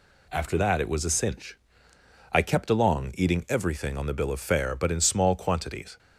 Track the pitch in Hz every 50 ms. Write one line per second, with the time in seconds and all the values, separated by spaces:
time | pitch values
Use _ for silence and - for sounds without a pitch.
0 | _ _ _ _ _ _ - 78 78 - - 82 101 104 90 78 71 - 78 76
1 | 76 82 - - 127 101 - - - - - _ _ _ _ _ _ _ _ _
2 | _ - - - - - - 80 85 - - - - - 113 110 117 104 78 69
3 | 65 65 65 90 92 85 87 87 85 - 139 120 90 85 76 73 - 71 67 69
4 | 71 71 69 67 71 69 71 69 - - 87 76 65 65 65 69 80 82 85 82
5 | - - - 98 92 92 92 - - 98 90 80 - 80 - - - - - _
6 | _ _ _